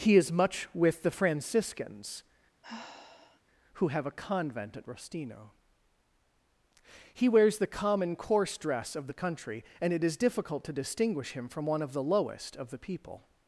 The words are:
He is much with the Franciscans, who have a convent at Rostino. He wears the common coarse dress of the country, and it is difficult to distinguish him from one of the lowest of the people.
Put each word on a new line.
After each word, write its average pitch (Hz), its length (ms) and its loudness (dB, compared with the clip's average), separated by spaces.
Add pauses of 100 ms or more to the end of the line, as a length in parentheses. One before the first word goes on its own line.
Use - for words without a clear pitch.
He 214 140 6
is 175 160 8
much 180 420 2
with 165 300 4
the 170 80 2
Franciscans, 147 1120 -2 (1500)
who 185 120 2
have 143 180 -2
a 143 140 -8
convent 123 580 -4
at - 80 -12
Rostino. 113 680 -12 (1600)
He 247 140 2
wears 214 300 8
the 196 100 2
common 190 480 0
coarse - 420 0
dress 135 380 -4
of 143 100 -8
the 139 80 -10
country, 131 480 -6 (180)
and 175 120 2
it 160 100 0
is 160 140 0
difficult 214 480 0
to 156 80 -8
distinguish 143 600 -2
him 123 120 -8
from 151 200 -6
one 156 160 0
of 135 100 -6
the 139 100 -2
lowest 143 540 -2
of 135 140 -10
the 127 80 -10
people. - 500 -12 (180)